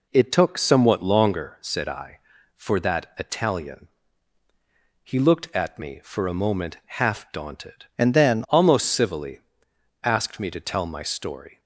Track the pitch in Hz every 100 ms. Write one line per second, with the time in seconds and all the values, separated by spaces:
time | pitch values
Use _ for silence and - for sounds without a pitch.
0 | _ 135 123 - 180 - - 135 120 98
1 | 92 104 107 87 73 - - - 73 69
2 | 69 - _ _ _ _ - 101 92 82
3 | - - - - 110 92 71 65 - _
4 | _ _ _ _ _ _ _ _ _ _
5 | _ 127 143 165 - 95 82 - 76 67
6 | - - 95 90 104 98 85 - _ -
7 | 120 104 - - 76 71 - _ - -
8 | 123 143 143 110 - 156 180 131 - -
9 | 113 80 71 65 _ _ _ _ _ _
10 | 123 113 - - 98 80 - 101 85 76
11 | 76 - 90 67 71 _